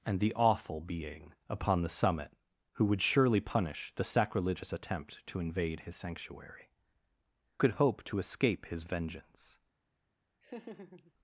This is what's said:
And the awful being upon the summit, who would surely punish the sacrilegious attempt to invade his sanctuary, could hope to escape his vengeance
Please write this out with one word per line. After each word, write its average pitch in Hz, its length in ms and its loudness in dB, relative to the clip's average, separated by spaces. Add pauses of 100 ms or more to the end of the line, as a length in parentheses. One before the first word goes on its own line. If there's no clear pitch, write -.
And 98 140 0
the 107 140 4
awful 110 480 2
being 80 520 -8 (140)
upon 95 360 2
the 82 60 0
summit, 82 420 0 (420)
who 113 120 4
would 101 180 2
surely 127 360 4
punish - 560 -4
the - 80 -2
sacrilegious 92 720 0
attempt - 540 -8
to - 120 -6
invade 82 420 -2
his 90 140 -12
sanctuary, - 800 -12 (840)
could 117 160 4
hope 139 300 2
to - 160 -2
escape - 480 0
his 82 160 -6
vengeance - 760 -8 (1600)